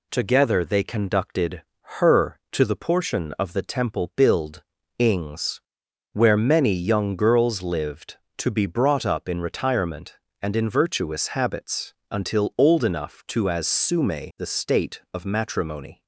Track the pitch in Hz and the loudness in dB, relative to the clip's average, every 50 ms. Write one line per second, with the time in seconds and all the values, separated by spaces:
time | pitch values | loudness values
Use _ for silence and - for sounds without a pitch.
0 | _ _ - 131 110 98 123 135 143 117 107 92 85 82 104 101 95 - - 107 | _ _ -4 -4 0 2 4 4 4 4 2 0 2 2 0 0 0 0 -2 -4
1 | 101 92 104 98 92 _ _ 95 87 82 87 85 _ _ _ _ _ - - - | -2 0 0 0 -2 _ _ -2 -2 -2 -4 -8 _ _ _ _ _ -16 -4 2
2 | 170 170 143 98 80 - - _ _ _ - - 127 101 104 - - - 175 180 | 4 6 6 6 4 0 -4 _ _ _ 0 0 2 2 2 -4 0 0 0 0
3 | 175 - - 95 85 76 - - 98 90 85 101 87 - - 127 123 117 - 101 | 0 -2 -4 -4 -4 -4 -4 -4 -4 -2 -2 -6 -6 -4 -4 -4 -4 -2 -2 -4
4 | 87 87 _ - 135 120 101 87 78 78 76 - _ _ _ _ _ _ _ - | -4 -4 _ 4 4 4 4 2 0 -6 -10 -16 _ _ _ _ _ _ _ 2
5 | 120 117 101 90 82 73 76 - - - - - _ _ _ _ _ _ _ _ | 2 2 2 0 -4 -6 -8 -8 -8 -8 -8 -10 _ _ _ _ _ _ _ _
6 | _ _ _ 101 117 110 107 107 110 127 151 165 143 110 95 90 87 95 110 107 | _ _ _ 4 4 6 6 4 4 4 4 4 4 2 0 0 0 0 0 2
7 | 104 101 98 87 107 110 120 120 120 120 113 98 92 87 87 80 76 76 73 76 | 0 -2 -2 2 2 4 4 4 2 2 -2 -4 -4 -4 -2 -2 -2 -4 -6 -10
8 | - - - _ _ _ _ - - 131 104 107 101 90 85 117 127 143 147 135 | -16 -20 -20 _ _ _ _ -6 -4 -2 0 0 -2 0 0 0 2 2 2 0
9 | - 107 82 78 _ 92 87 87 85 85 - - - 131 131 107 90 85 78 73 | 0 -2 -2 -2 _ -4 -4 -4 -4 -6 -6 -4 -2 0 0 0 0 -2 -4 -8
10 | 78 - _ _ _ _ _ _ - 104 101 113 110 110 101 135 165 170 - - | -12 -18 _ _ _ _ _ _ -6 -2 -2 0 -2 0 2 0 0 0 0 -4
11 | - - - - - - - 135 127 113 85 80 _ - - - - - _ _ | -4 -4 -4 -6 -6 -6 -2 -2 -2 -2 -4 -6 _ -8 -8 -8 -10 -12 _ _
12 | _ _ - 104 92 - - 107 104 - _ - 135 156 170 156 123 104 85 78 | _ _ -6 -6 -4 -2 0 0 0 0 _ 4 4 6 6 4 2 0 0 -2
13 | 73 - - - _ - - 117 101 92 85 85 - - - - - - 175 170 | -6 -8 -12 -20 _ -4 -2 -2 0 0 0 -2 -2 -2 -4 -4 -2 -2 0 0
14 | 147 101 82 73 78 87 - - 92 - - - - - 139 110 85 - - - | 0 0 0 -2 -6 -10 -8 -10 -8 -6 -6 -8 -2 0 0 0 0 -2 -8 -16
15 | _ _ - 90 85 98 104 110 110 - - 101 85 78 78 73 67 64 - _ | _ _ -10 -8 -6 -4 -2 -2 -4 -2 -4 -4 -4 -4 -6 -8 -10 -14 -18 _
16 | _ | _